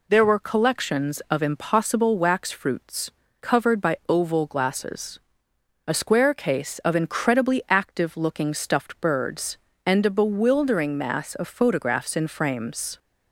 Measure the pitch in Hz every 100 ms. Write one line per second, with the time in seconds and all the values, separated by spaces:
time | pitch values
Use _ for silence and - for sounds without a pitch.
0 | _ 214 214 208 - 220 240 247 - 139
1 | 143 147 - 151 151 147 - 214 - 226
2 | 226 208 170 185 - - 143 123 _ -
3 | - _ _ _ - 240 233 226 180 160
4 | - 170 170 165 151 139 127 - - -
5 | - - _ _ _ _ _ _ - 156
6 | - 226 277 285 165 135 143 - 170 165
7 | 165 - - 247 254 262 - 190 - -
8 | 165 - 160 - 151 151 - 147 - -
9 | 170 135 120 156 - - _ _ - 196
10 | 208 196 214 202 233 277 285 196 147 143
11 | 135 143 - - 175 - 247 190 123 127
12 | - 165 156 - 151 123 113 - - -
13 | _ _ _